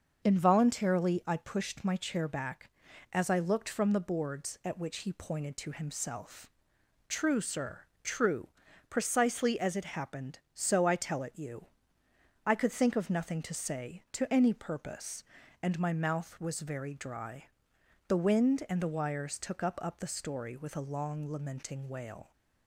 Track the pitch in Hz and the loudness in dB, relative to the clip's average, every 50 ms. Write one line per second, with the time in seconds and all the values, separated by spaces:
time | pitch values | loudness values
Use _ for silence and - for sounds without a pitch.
0 | _ _ _ _ _ 208 196 185 160 180 185 214 240 240 - - 214 190 185 180 | _ _ _ _ _ 4 6 8 8 8 8 10 8 6 6 4 2 4 4 4
1 | 170 180 175 175 - - 170 165 _ - - 196 - - - - - 196 185 190 | 4 4 2 2 0 -2 -2 -2 _ -4 -4 -4 -4 -4 -8 -2 0 0 0 0
2 | - - - 175 160 147 147 143 131 127 131 _ - _ _ _ _ - - - | -4 -4 -2 -2 -2 -2 -4 -4 -6 -6 -8 _ -18 _ _ _ _ -20 -20 -20
3 | - _ - 185 180 - 185 180 170 170 208 220 - - - - 208 208 208 202 | -14 _ 0 0 2 4 2 2 4 2 2 0 0 -6 -2 2 2 4 4 2
4 | 175 - 180 165 151 143 139 143 - - - - _ 185 - 185 165 160 - - | 0 0 -2 -2 -2 -2 -4 -6 -8 -10 -12 -8 _ -6 -4 -4 -6 -6 -6 -6
5 | - 196 175 - - - 165 156 147 143 139 - - 156 139 - 156 147 - - | -6 -6 -8 -8 -6 -6 -4 -4 -4 -6 -8 -8 -10 -10 -8 -6 -8 -6 -6 -6
6 | - - 123 107 - - - - - _ _ _ _ _ _ _ _ _ _ _ | -6 -6 -6 -8 -10 -14 -18 -20 -20 _ _ _ _ _ _ _ _ _ _ _
7 | _ _ - - - 311 285 226 - - - 160 139 - - - - _ _ _ | _ _ -4 0 2 2 2 2 0 -2 -4 -4 -6 -6 -10 -14 -20 _ _ _
8 | _ - - - 247 196 151 113 - - _ _ _ - - - _ _ - 240 | _ -8 0 2 2 2 2 0 -6 -12 _ _ _ -20 -20 -20 _ _ -4 -2
9 | - - - 247 240 240 - - - 240 233 - 185 185 170 196 190 - - 160 | -2 2 2 4 4 2 2 0 0 0 0 2 -2 -2 -2 -2 -8 -6 -6 -6
10 | 139 - - 139 131 131 - - _ _ _ - - - 202 185 175 175 175 175 | -6 -6 -8 -10 -8 -10 -12 -14 _ _ _ -4 2 4 4 6 6 4 4 2
11 | - - 170 131 131 123 _ - 151 120 117 - - _ _ _ _ _ _ _ | 0 -2 -2 -4 -4 -6 _ -10 -10 -10 -10 -12 -14 _ _ _ _ _ _ _
12 | _ _ _ _ _ _ _ _ _ 214 220 220 - 240 - - 254 247 240 226 | _ _ _ _ _ _ _ _ _ 2 4 4 4 0 4 4 4 4 4 2
13 | 175 - 180 170 170 - 170 160 - - 160 - - - 147 127 123 127 165 185 | 0 2 0 0 0 -2 -4 -4 -4 -6 -8 -6 -4 -4 -4 -4 -6 -10 -12 -14
14 | _ _ - - 262 - 254 262 247 240 196 - - - 160 147 - - - - | _ _ -4 -4 -2 2 4 6 6 6 4 0 -4 -6 -6 -6 -6 -10 -10 -10
15 | - - - - - _ - - - - - _ - 180 175 160 175 175 165 160 | -10 -12 -12 -12 -14 _ -20 -20 -20 -20 -12 _ -2 -2 0 0 0 0 0 0
16 | 160 156 160 160 165 - - - 165 170 160 - 151 147 151 135 135 143 143 135 | 0 0 0 -2 -4 -8 -12 -6 -6 -4 -4 -4 -6 -6 -6 -6 -6 -8 -10 -10
17 | - 135 120 117 113 113 117 139 - _ _ _ _ _ _ _ _ _ _ _ | -10 -10 -8 -8 -8 -10 -10 -14 -18 _ _ _ _ _ _ _ _ _ _ _
18 | _ _ 190 175 170 202 214 220 240 262 269 269 - - 185 185 180 165 156 160 | _ _ 2 4 6 6 6 6 6 6 4 2 0 -2 -2 0 0 0 -2 -2
19 | 151 147 147 143 143 143 - - - - 180 - 175 180 - - - 175 - _ | -2 -2 -2 -4 -4 -6 -8 -10 -6 -8 -4 -2 -2 -2 -2 -2 -6 -6 -6 _
20 | 185 - - - - 156 139 127 117 117 120 135 151 147 - 143 139 139 143 143 | -8 -8 -8 -6 -6 -6 -6 -4 -6 -6 -8 -8 -10 -6 -6 -6 -6 -4 -4 -4
21 | 147 151 147 151 151 147 151 151 143 139 131 131 - - 139 135 135 135 131 131 | -4 -4 -4 -6 -6 -6 -6 -6 -6 -6 -6 -8 -8 -8 -8 -8 -8 -8 -8 -8
22 | 123 110 104 - - _ _ _ _ _ _ _ _ | -8 -10 -12 -14 -16 _ _ _ _ _ _ _ _